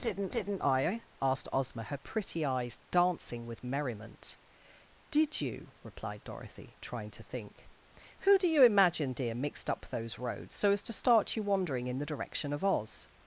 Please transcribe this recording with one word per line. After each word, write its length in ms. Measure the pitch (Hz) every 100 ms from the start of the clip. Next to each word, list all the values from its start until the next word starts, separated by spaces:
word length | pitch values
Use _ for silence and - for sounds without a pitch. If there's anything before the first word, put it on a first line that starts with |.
"Didn't 320 | 240 185 190
didn't 320 | 233 190 196
I?" 400 | 143 131 147 226 - -
asked 260 | 135 135 -
Ozma, 300 | 131 131 123
her 120 | 107 143
pretty 480 | - 220 - 170
eyes 360 | 147 131 123 - -
dancing 540 | 180 180 175 - 120 117
with 180 | 117
merriment. 720 | 123 135 143 104 107 - - - _ - - - - - _
"Did 300 | 294 302 -
you?" 320 | 135 117 - -
replied 380 | 113 - 107 107 -
Dorothy, 500 | 113 107 - 120 -
trying 300 | - 117 107
to 120 | -
think. 460 | - 127 104 - - - - - - -
"Who 180 | 392 392
do 80 | 349
you 140 | 320
imagine, 520 | 247 202 180 - 135
dear, 200 | 127 120
mixed 360 | 117 143 - -
up 160 | - -
those 340 | 120 113 -
roads, 340 | 123 101 95
so 180 | - 202
as 100 | 202
to 80 | -
start 460 | - - 233 - 226
you 60 |
wandering 440 | 202 196 175 127 123
in 100 | 127
the 80 | 147
direction 460 | 135 - - 143
of 100 | 147
Oz?" 460 | 196 147 110 - - -